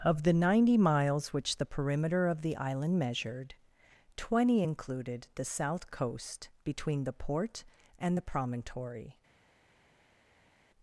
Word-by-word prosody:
Of 160 -3 +3
the 175 - +6
ninety 220 +8 +6
miles 145 -5 +4
which 145 - -1
the 145 - -2
perimeter 155 +6 0
of 170 -2 0
the 155 -2 -3
island 135 +7 -1
measured, 125 -1 -4 0.6
twenty 235 -2 +3
included 130 -7 -5
the 130 - -5
south 160 +6 -3
coast 125 -4 -6
between 145 0 -3
the 130 - -3
port 160 - -5 0.3
and 180 0 0
the 180 - 0
promontory. 125 -2 -7
145 Hz, 120 wpm, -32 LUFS, 130-175 Hz, 0.6 s, the